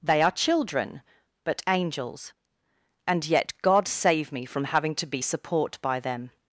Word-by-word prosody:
They 155 Hz, -1 st, +4 dB
are 170 Hz, +3 st, +6 dB
children, 325 Hz, -, 0 dB, 0.4 s
but -, -, -2 dB
angels. 170 Hz, -9 st, -2 dB, 0.7 s
And 175 Hz, -3 st, +1 dB
yet 160 Hz, 0 st, +2 dB
God 190 Hz, +1 st, +5 dB
save 160 Hz, -5 st, +2 dB
me 125 Hz, -3 st, -6 dB
from 140 Hz, +2 st, -4 dB
having 155 Hz, +2 st, +1 dB
to 170 Hz, -, -1 dB
be 140 Hz, -4 st, -5 dB
support 160 Hz, +3 st, -2 dB
by 130 Hz, -1 st, -1 dB
them. 125 Hz, -1 st, -6 dB
155 Hz, 155 wpm, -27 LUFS, 135-175 Hz, 0.7 s, are